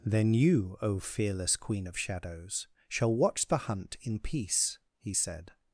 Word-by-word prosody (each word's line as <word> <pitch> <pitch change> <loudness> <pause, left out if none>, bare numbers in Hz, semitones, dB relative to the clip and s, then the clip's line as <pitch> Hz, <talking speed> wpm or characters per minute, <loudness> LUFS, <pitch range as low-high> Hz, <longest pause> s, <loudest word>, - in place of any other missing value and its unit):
"Then 110 +1 +3
you, 115 - +4
O 100 -3 0
fearless 95 -2 +1
Queen 100 -4 -5
of 90 - -11
Shadows, 90 -1 -5 0.2
shall 115 -1 +1
watch 195 - +3
the 165 - +3
hunt 95 -4 -6
in 110 -2 -4
peace," 125 - +1 0.2
he 100 - -9
said. 85 -3 0
105 Hz, 155 wpm, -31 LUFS, 90-115 Hz, 0.2 s, you